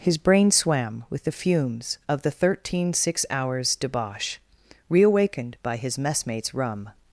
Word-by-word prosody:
His 175 -3 +2
brain 195 +5 +5
swam 120 - +2
with 140 - -7
the 155 - -1
fumes 135 -10 -2
of 145 -1 -1
the 150 - 0
thirteen 175 +2 -1
six 170 +1 +2
hours' 130 -1 0
debauch, 120 -6 -5 0.5
reawakened 195 - +3
by 120 -1 -4
his 130 +2 -5
messmate's 125 -6 -2
rum. 110 -5 -5
135 Hz, 145 wpm, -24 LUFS, 120-175 Hz, 0.5 s, brain